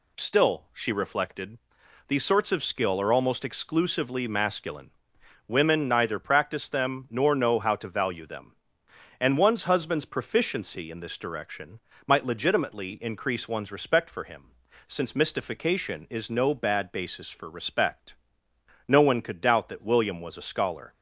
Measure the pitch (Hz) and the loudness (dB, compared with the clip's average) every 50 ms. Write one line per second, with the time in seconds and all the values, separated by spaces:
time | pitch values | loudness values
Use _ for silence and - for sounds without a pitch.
0 | _ _ _ - - - - 208 180 117 87 - _ _ _ - - 123 107 101 | _ _ _ -10 -10 2 4 6 6 6 4 -2 _ _ _ -6 -4 -2 0 0
1 | 95 - - 101 92 - - - 95 98 113 - _ _ _ _ _ - - - | -2 -2 -2 -4 -4 -4 -4 -10 -10 -10 -12 -20 _ _ _ _ _ -20 -20 -20
2 | _ - 139 139 - - 196 202 208 - 196 151 - - - - 120 101 95 95 | _ -2 0 0 2 4 2 2 2 2 -2 -2 -2 -4 -2 0 0 2 2 2
3 | 101 104 117 131 127 127 123 - - 120 - - - - 151 160 175 175 - - | 2 4 4 4 4 2 -2 -2 -6 -8 -8 -8 -8 -2 0 0 0 0 -2 -4
4 | 143 120 127 127 123 113 107 101 104 104 - - - 92 76 71 67 65 _ _ | -4 -4 -4 -4 -4 -2 0 0 0 0 -2 -4 -8 -8 -10 -10 -14 -20 _ _
5 | _ _ _ _ - - - _ _ - 113 135 151 160 156 156 147 127 123 120 | _ _ _ _ -20 -20 -20 _ _ 0 2 4 4 4 4 2 2 2 4 2
6 | 117 107 107 95 _ - 139 147 147 - 160 143 - - - 135 127 127 131 131 | 4 2 0 -6 _ 2 2 2 2 2 -6 -8 -6 -4 -2 -2 -2 -2 -4 -8
7 | 127 - 113 123 139 147 147 135 123 117 117 110 104 110 104 101 - 95 85 104 | -12 -6 -2 2 2 2 4 4 4 4 4 4 2 0 0 0 -4 -6 -2 -2
8 | 95 95 90 82 80 76 80 69 62 - _ _ _ _ _ _ _ _ _ - | -2 -2 -2 -8 -12 -12 -12 -14 -14 -18 _ _ _ _ _ _ _ _ _ -20
9 | - - - _ 127 131 139 143 185 214 233 202 - 165 180 180 156 160 175 156 | -20 -20 -6 _ 0 2 4 6 4 4 4 2 2 2 2 2 2 -2 -4 -4
10 | - _ - 135 120 - - 233 233 - - 123 95 - - 95 82 80 82 85 | -4 _ -6 -6 -6 0 0 0 0 2 -4 -6 -6 -6 -8 -10 -10 -10 -10 -10
11 | 85 82 - - - 90 82 78 76 - - - 78 76 101 110 _ _ _ - | -10 -10 -10 -8 -8 -8 -8 -8 -8 -10 -12 -14 -14 -16 -16 -20 _ _ _ -20
12 | _ - 139 143 - 127 117 107 104 165 196 196 139 95 - 104 95 92 104 - | _ 2 2 2 2 -2 -4 0 0 2 2 2 0 -2 -6 -8 -8 -8 -8 -8
13 | 117 117 110 - - 135 123 113 - - 113 107 104 98 101 92 - - 160 165 | -6 -8 -8 -4 -4 -4 -4 -4 -4 -4 -4 -4 -4 -6 -10 -10 -4 0 0 0
14 | 170 - - - 78 - 80 76 - - _ _ _ _ - - - _ - - | 0 -2 -10 -10 -10 -10 -14 -18 -18 -20 _ _ _ _ -20 -20 -18 _ -4 -4
15 | 135 - - 135 156 - - 147 - - 117 - - 160 180 190 - - 92 76 | -4 -2 2 2 2 2 0 -6 -6 -6 -10 -4 -2 -2 -2 -2 -4 -6 -8 -8
16 | 80 _ 123 117 107 - 113 117 127 143 147 120 - 104 104 101 98 92 - 101 | -10 _ -8 -6 -6 -4 -2 0 0 0 0 0 -2 0 0 0 -2 -4 -6 -8
17 | 90 85 - - 82 - - - - 82 80 87 - - _ 120 107 78 - _ | -6 -6 -8 -12 -12 -14 -14 -14 -14 -14 -12 -10 -10 -4 _ 0 0 0 0 _
18 | _ - - _ _ _ _ _ _ _ _ _ _ _ - _ _ - 131 143 | _ -20 -20 _ _ _ _ _ _ _ _ _ _ _ -20 _ _ 6 6 8
19 | 147 139 123 117 - - 101 82 87 123 120 110 - - 120 110 113 107 120 120 | 8 6 4 0 -2 -6 -10 0 2 4 4 4 2 -4 -14 -10 0 2 4 4
20 | 113 101 90 85 85 85 80 87 - - - - 101 92 85 71 62 - _ _ | 4 2 -2 -6 -8 -10 -10 -10 -10 -6 -2 0 0 0 -2 -6 -12 -18 _ _